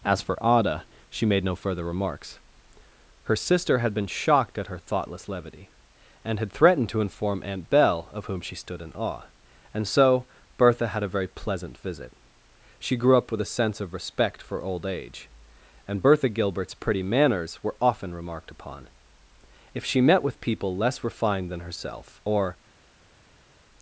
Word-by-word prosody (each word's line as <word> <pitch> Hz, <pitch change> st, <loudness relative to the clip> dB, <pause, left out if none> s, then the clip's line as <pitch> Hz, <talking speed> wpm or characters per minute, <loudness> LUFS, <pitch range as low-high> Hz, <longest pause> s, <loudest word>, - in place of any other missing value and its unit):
As -, -, +2 dB
for -, -, -3 dB
Ada, 115 Hz, -1 st, +3 dB, 0.2 s
she -, -, -2 dB
made 100 Hz, -3 st, +3 dB
no 95 Hz, -1 st, -1 dB
further 90 Hz, -2 st, -4 dB
remarks. 90 Hz, +3 st, -5 dB, 0.8 s
Her 110 Hz, -, +2 dB
sister 175 Hz, 0 st, +2 dB
had 120 Hz, -3 st, 0 dB
been 105 Hz, -1 st, -2 dB
shocked -, -, +2 dB
at -, -, -4 dB
her -, -, -9 dB
thoughtless -, -, -5 dB
levity, -, -, -11 dB, 0.5 s
and 110 Hz, -2 st, -3 dB
had 110 Hz, -3 st, -4 dB
threatened 160 Hz, -, +6 dB
to 110 Hz, +1 st, 0 dB
inform 100 Hz, -1 st, -3 dB
Aunt 95 Hz, -4 st, -7 dB
Bell, 115 Hz, -, +4 dB
of 105 Hz, -1 st, -9 dB
whom 95 Hz, -2 st, -5 dB
she -, -, -8 dB
stood 90 Hz, -2 st, -10 dB
in 80 Hz, -1 st, -12 dB
awe; -, -, -5 dB, 0.5 s
and 110 Hz, -1 st, -2 dB
so 130 Hz, +1 st, +5 dB, 0.3 s
Bertha 120 Hz, -1 st, +5 dB
had 110 Hz, -1 st, -3 dB
a -, -, -1 dB
very 95 Hz, 0 st, -2 dB
pleasant -, -, -7 dB
visit. 65 Hz, -, -9 dB, 0.7 s
She 130 Hz, -, -1 dB
grew 125 Hz, +2 st, +6 dB
up -, -, -1 dB
with 110 Hz, -2 st, -2 dB
a 105 Hz, -, -5 dB
sense 110 Hz, -3 st, 0 dB
of 95 Hz, -4 st, -7 dB
respect 95 Hz, -, -2 dB
for -, -, -7 dB
old 95 Hz, +1 st, -5 dB
age; 95 Hz, -1 st, -7 dB, 0.6 s
and 100 Hz, -1 st, -5 dB
Bertha 140 Hz, -1 st, +6 dB
Gilbert's 100 Hz, -4 st, -2 dB
pretty 105 Hz, -4 st, -1 dB
manners 100 Hz, -, +1 dB
were -, -, -3 dB
often 115 Hz, -7 st, +1 dB
remarked 85 Hz, -1 st, -10 dB
upon. 65 Hz, -3 st, -15 dB, 0.8 s
If -, -, -7 dB
she 130 Hz, -, +2 dB
met 170 Hz, +7 st, +7 dB
with 140 Hz, -2 st, -3 dB
people 100 Hz, -5 st, -2 dB
less 120 Hz, +4 st, -1 dB
refined 100 Hz, -6 st, -1 dB
than 85 Hz, -, -7 dB
herself, 85 Hz, 0 st, -11 dB
or 100 Hz, -4 st, 0 dB
105 Hz, 170 wpm, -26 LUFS, 95-120 Hz, 0.8 s, met